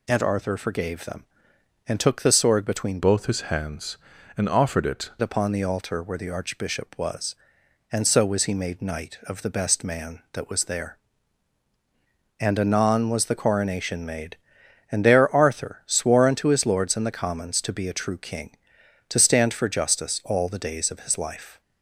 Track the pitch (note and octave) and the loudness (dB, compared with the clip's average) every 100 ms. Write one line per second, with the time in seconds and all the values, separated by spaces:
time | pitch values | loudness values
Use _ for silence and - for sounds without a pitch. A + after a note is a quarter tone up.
0 | - A#2+ G#2+ G2+ - F#2+ - G2 E2+ E2+ | 0 0 2 0 -2 -4 -4 -4 -4 -6
1 | - D#2+ - _ _ _ _ _ - G#2+ | -10 -12 -14 _ _ _ _ _ -6 2
2 | C#3+ - C3 - A#2+ G#2+ G#2 G2 G#2 F#2 | 2 2 2 4 4 2 0 -4 -4 2
3 | F#2 G#2 - A#2 - D#2 D2+ D2+ - - | 4 4 0 -4 -2 -4 -4 -10 -12 -14
4 | _ - - - G#2 G2+ C#3 - C#2+ C2+ | _ -20 -12 -4 0 2 4 2 0 -4
5 | - - A2 - G2+ G2+ F#2+ F#2 - E2+ | -10 -6 -2 0 0 0 -2 -4 -4 -8
6 | F2 F2+ F2+ F2 - - F#2+ - - - | -6 -6 -6 -6 -8 -8 -6 -6 -8 -6
7 | E2+ - - - _ _ _ _ _ G#2+ | -6 -4 -10 -10 _ _ _ _ _ -2
8 | G#2+ B2+ G#2 G2 - G2 F2+ F2+ G2 D#2+ | 4 4 4 0 0 -2 -2 -4 -6 -6
9 | D#2+ - - F#2 G#2+ G2 F2+ - F#2 E2 | -8 -14 -12 -8 -6 -4 0 0 -2 -6
10 | D#2+ E2 _ - - F#2+ - F2 E2 - | -8 -14 _ -12 -6 -6 -4 -6 -8 -14
11 | _ _ _ _ _ _ _ _ _ _ | _ _ _ _ _ _ _ _ _ _
12 | _ _ _ _ A2 G2+ G2+ G#2+ G#2+ A2+ | _ _ _ _ 0 2 2 4 4 4
13 | A2+ A2+ - A#2 A#2 G#2 G2+ F#2 - F2 | 0 -2 -2 0 2 2 0 -2 -4 -6
14 | E2 D#2+ D#2 - _ _ - _ _ A2 | -6 -8 -10 -16 _ _ -20 _ _ 4
15 | A2 B2+ C3+ C#3+ D3 - - - - - | 8 8 6 6 4 4 -10 -12 -4 -2
16 | A#2+ B2 C3 C3 D3+ C#3+ A#2 F#2+ F#2+ - | 4 6 6 4 2 2 2 0 0 -2
17 | A2 - F2+ E2 F2 - - G#2 F#2 - | -4 -4 -6 -6 -6 -6 -4 -6 -6 -6
18 | - F2 - E2 D2+ _ _ _ _ _ | -6 -8 -8 -10 -12 _ _ _ _ _
19 | _ - - B2+ A#2 - A2 - D2+ - | _ 2 6 6 4 0 -2 -2 -2 -2
20 | D#2 - - G2 F2+ F#2+ D#2+ D#2+ - - | -2 -8 -2 -2 0 -4 -6 -4 -4 -6
21 | - - D#2 D2+ - - _ _ | -6 -4 -4 -8 -18 -20 _ _